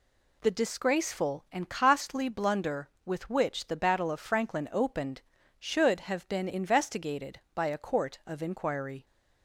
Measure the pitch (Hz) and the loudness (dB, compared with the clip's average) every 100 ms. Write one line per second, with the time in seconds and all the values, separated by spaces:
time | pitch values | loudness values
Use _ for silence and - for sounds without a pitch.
0 | _ _ _ _ 226 196 226 - 254 302 | _ _ _ _ 0 2 -4 0 2 2
1 | 330 - 151 139 _ 185 175 - 262 285 | 0 -2 -2 -2 _ -8 -6 4 4 4
2 | - 269 262 208 202 202 165 143 143 _ | 0 -4 -4 0 0 2 0 -4 -8 _
3 | - 180 - 262 208 - - 160 180 185 | -6 -6 0 2 2 0 -6 2 4 4
4 | 170 151 - 220 226 156 147 196 262 - | 0 -4 0 0 0 -4 -2 0 0 0
5 | 135 131 _ _ _ _ - 302 302 180 | -4 -6 _ _ _ _ -4 4 4 4
6 | - 185 - 190 185 185 185 247 294 190 | -2 -6 -2 -2 -2 -4 4 2 2 -6
7 | 165 143 135 - _ - 160 147 - 240 | -4 -6 -8 -14 _ -2 -2 -2 0 0
8 | 135 - - 151 165 185 160 143 135 135 | 0 -6 -12 -6 -6 -4 -4 -4 -6 -10
9 | _ _ _ _ | _ _ _ _